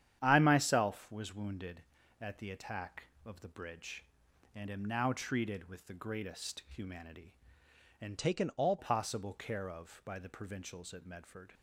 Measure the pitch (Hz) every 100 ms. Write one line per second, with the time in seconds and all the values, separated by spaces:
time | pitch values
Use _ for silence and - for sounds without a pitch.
0 | _ _ 131 147 151 143 - 131 104 -
1 | - 107 107 101 101 95 90 82 - _
2 | _ _ 107 101 104 95 - 104 90 -
3 | - _ 113 90 87 - 85 85 - -
4 | - _ _ _ _ 107 101 101 101 117
5 | 127 127 - 127 107 101 82 92 - 90
6 | 110 110 95 85 - - - - 95 85
7 | 82 80 82 _ - - _ - - _
8 | 104 101 160 180 180 - 156 196 - 113
9 | 107 110 98 - - 107 92 82 85 -
10 | - 95 92 - 98 98 90 92 87 90
11 | 90 87 - 95 92 -